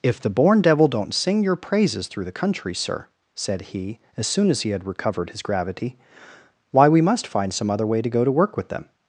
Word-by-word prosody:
If 125 -3 0
the - - -2
born 195 - +5
devil 155 -3 +6
don't 110 -8 -4
sing 205 +3 +1
your 185 -2 +1
praises 175 - -1
through 95 - -8
the 90 - -9
country, 165 - -4
sir," - - -5 0.3
said 95 -3 -4
he, 100 +3 -10 0.2
as 110 - -3
soon 200 0 +2
as 165 - +1
he 110 - -2
had 95 -2 -5
recovered 95 -2 -4
his 110 - -10
gravity," 100 +5 -5 0.8
why 135 +2 +8
we 160 +1 +6
must 210 +8 +1
find 100 -1 -3
some 105 +2 -2
other 105 +2 -1
way 110 +1 0
to 120 - -3
go 120 0 +1
to 135 - +2
work 175 +9 +2
with - - -6
them." - - -9
115 Hz, 230 wpm, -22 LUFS, -, 0.8 s, why